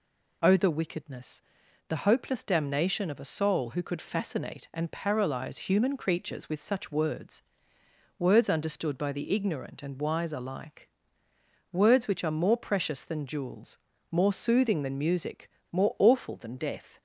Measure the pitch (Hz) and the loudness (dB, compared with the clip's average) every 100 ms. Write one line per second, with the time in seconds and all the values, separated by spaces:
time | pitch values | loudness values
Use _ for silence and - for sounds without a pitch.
0 | _ _ _ _ 170 190 185 151 160 156 | _ _ _ _ 6 6 4 2 -4 -6
1 | - 127 - - _ _ _ _ _ 156 | -8 -12 -12 -20 _ _ _ _ _ 0
2 | 202 240 - 262 - 170 143 139 185 - | 4 2 2 -6 0 0 2 0 0 -2
3 | 185 139 139 - 202 180 117 175 - 170 | -4 -6 -8 -2 0 2 0 -4 -4 -6
4 | - 165 - 190 143 - - - 165 - | -4 -4 -2 -6 -6 -10 -10 -6 -6 -4
5 | 202 214 185 127 135 131 - 196 254 277 | -2 0 0 -2 -4 -8 0 2 2 0
6 | - 214 - - - 151 - 196 - 147 | -2 -2 -2 -10 -8 -8 -4 -6 -2 -2
7 | 156 117 - - _ _ _ _ _ _ | 0 -2 -10 -18 _ _ _ _ _ _
8 | _ _ 175 214 208 160 156 - 160 131 | _ _ 4 6 6 0 0 -2 -4 -2
9 | 143 139 - 185 196 143 - - 143 131 | -2 -2 0 0 0 -2 -6 -10 -10 -4
10 | 151 160 170 139 127 135 139 - - _ | 0 0 -2 -4 -6 -8 -12 -18 -20 _
11 | _ _ _ _ _ _ _ 175 208 247 | _ _ _ _ _ _ _ 2 6 6
12 | - 185 165 156 180 233 - 196 - 143 | 4 -2 0 2 2 2 2 -2 0 -6
13 | - 156 139 151 127 117 - - _ _ | -4 -6 -4 -4 -6 -10 -14 -18 _ _
14 | _ 165 196 196 - 240 233 165 139 135 | _ 2 2 2 2 4 4 0 0 -2
15 | 151 180 - - - _ _ 175 202 - | 0 0 -2 -10 -20 _ _ 0 0 6
16 | 220 254 - 95 110 127 151 101 - - | 6 6 0 -10 -8 -4 -4 -4 -12 -20